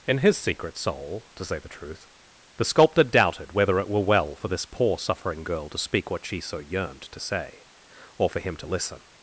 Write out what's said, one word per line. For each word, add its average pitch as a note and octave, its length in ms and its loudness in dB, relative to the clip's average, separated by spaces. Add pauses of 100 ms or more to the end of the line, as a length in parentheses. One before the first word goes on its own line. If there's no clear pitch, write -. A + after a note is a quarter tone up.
In C3 120 2
his G3+ 180 4
secret - 400 -4
soul, D2+ 580 -6
to F#2 100 -10
say E2+ 140 -4
the - 100 -14
truth, - 380 -14 (500)
the A2+ 80 2
sculptor D#3+ 380 6
doubted G#2+ 500 2
whether F#2+ 260 4
it G2 100 -2
were G#2 120 2
well F2+ 340 2
for - 120 -8
this F2+ 180 -4
poor, G#2 320 0
suffering E2 460 -4
girl D#2 260 -4
to - 80 -8
speak - 320 -2
what F2 160 -6
she F#2 140 -6
so E2 200 -8
yearned D2+ 440 -6
to - 160 -16
say, - 460 -8 (520)
or F#2 120 2
for - 100 -4
him E2+ 180 -6
to - 100 -12
listen. - 360 -6 (220)